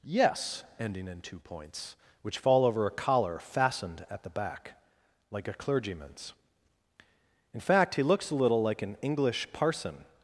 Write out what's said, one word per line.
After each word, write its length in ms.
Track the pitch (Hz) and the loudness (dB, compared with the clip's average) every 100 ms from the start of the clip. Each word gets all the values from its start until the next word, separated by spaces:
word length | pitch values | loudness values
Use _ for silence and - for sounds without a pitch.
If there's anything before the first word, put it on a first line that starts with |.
"Yes, 600 | - 202 214 - - - - - | -2 2 2 2 -8 -10 -14 -8
ending 280 | 113 95 92 | -8 -6 -10
in 140 | 87 | -12
two 180 | - 90 | -14 -16
points, 560 | - 85 76 - - - _ _ | -12 -12 -12 -14 -14 -18 _ _
which 180 | 104 - | -10 0
fall 260 | 131 131 | 6 6
over 200 | 127 110 | 6 4
a 60 | 101 | 0
collar 480 | - - 131 92 82 | 0 2 4 2 -4
fastened 640 | - 139 131 - 90 85 90 | -6 0 0 0 -10 -10 -12
at 140 | 101 | -12
the 60 | - | -8
back, 520 | 101 101 - - - _ _ _ _ _ | -6 -6 -8 -18 -20 _ _ _ _ _
like 180 | 104 98 | -8 -8
a 60 | |
clergyman's. 800 | - - 139 104 85 71 - - - _ _ _ _ _ - _ _ _ _ _ | -8 -2 -2 -2 -10 -14 -16 -18 -18 _ _ _ _ _ -20 _ _ _ _ _
In 60 | - | -8
fact, 360 | - 190 180 | 4 4 4
he 80 | - | 2
looks 280 | 139 196 - | 2 2 2
a 40 | |
little 260 | 147 127 113 | 2 4 4
like 200 | 110 107 | 2 -2
an 160 | 101 104 | -6 -4
English 500 | 135 147 135 - - | -2 2 0 0 -8
parson." 520 | - 151 160 90 69 - _ | -2 -2 -2 -10 -12 -20 _